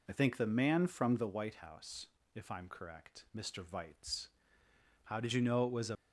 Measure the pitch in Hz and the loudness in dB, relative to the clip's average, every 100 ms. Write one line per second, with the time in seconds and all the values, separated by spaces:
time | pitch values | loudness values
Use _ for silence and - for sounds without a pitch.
0 | - - 139 - 110 113 139 165 175 - | -8 2 2 4 2 4 4 4 2 2
1 | 120 123 110 101 107 - 82 78 - - | 2 4 2 -2 -4 -8 -16 -14 -14 -14
2 | - _ _ 110 - 95 92 - 87 80 | -14 _ _ -16 -8 -8 -8 -10 -12 -12
3 | - - - 110 101 - 85 92 82 - | -18 -20 -12 -8 -8 -8 -6 -6 -6 -12
4 | - - - _ _ _ _ _ _ _ | -8 -8 -8 _ _ _ _ _ _ _
5 | - 110 117 123 120 120 123 120 113 110 | -6 -4 2 2 4 4 4 0 -4 -6
6 | _ | _